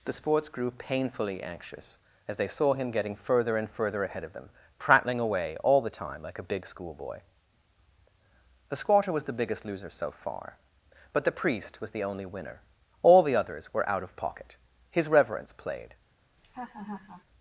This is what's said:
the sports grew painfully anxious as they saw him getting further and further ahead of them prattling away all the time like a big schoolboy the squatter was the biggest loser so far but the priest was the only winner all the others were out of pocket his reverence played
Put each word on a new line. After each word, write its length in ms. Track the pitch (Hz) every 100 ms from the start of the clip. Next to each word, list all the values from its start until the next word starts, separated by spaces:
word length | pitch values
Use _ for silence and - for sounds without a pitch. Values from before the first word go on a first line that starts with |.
the 80 | -
sports 360 | 123 151 151 151
grew 220 | - 123
painfully 720 | 123 - 135 131 - 104 95
anxious 560 | 76 85 - - - - _ _ -
as 100 | 107
they 100 | 98
saw 260 | - 143
him 180 | 135 127
getting 240 | 113 104
further 400 | 101 - 123 117
and 140 | 110 107
further 340 | - 107 104
ahead 200 | 98 95
of 100 | 82
them 180 | - - - - _
prattling 420 | - 131 120 123
away 380 | 113 95 80 78
all 240 | - 139
the 80 | 113
time 320 | - 80 71
like 180 | 78 -
a 100 | 90
big 160 | 98
schoolboy 540 | - - 87 71 67 50 _ _ _ _ _ _ _ _ _ _ _ _ _ _ _
the 80 | 139
squatter 340 | - 202 196
was 140 | 156
the 80 | 131
biggest 320 | 120 110 104
loser 240 | 107 98 95
so 220 | - 73
far 460 | - - 50 - - _ _ _ - -
but 140 | 147
the 80 | 156
priest 480 | - 180 110 - -
was 100 | 107
the 120 | 110
only 220 | 101 98
winner 360 | 95 95 71 57 _ _ _ _
all 220 | 170 185
the 120 | 151
others 380 | 117 92 76 -
were 140 | 110 -
out 140 | 95
of 120 | 90
pocket 400 | - 71 - - - _ _ _
his 200 | 175 151
reverence 420 | 151 117 92 -
played 440 | - - 64 57 - _ _ _ _ - - 240 226 202 202 196 190 _ _